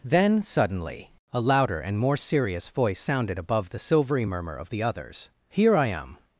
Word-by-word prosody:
Then, 195 +10 +4
suddenly, 95 - -2 0.2
a 125 - -2
louder 135 +2 +3
and 100 +2 -5
more 135 +6 +2
serious 95 - -1
voice 95 -3 0
sounded 120 -8 -1
above 95 +1 -2
the - - -9
silvery 145 -6 +2
murmur 90 -5 -6
of 80 - -12
the 110 -1 -5
others: 115 -2 -5 0.2
"Here 210 +3 +4
I 145 - +4
am!" 75 - -8
115 Hz, 180 wpm, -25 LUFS, 95-145 Hz, 0.2 s, Then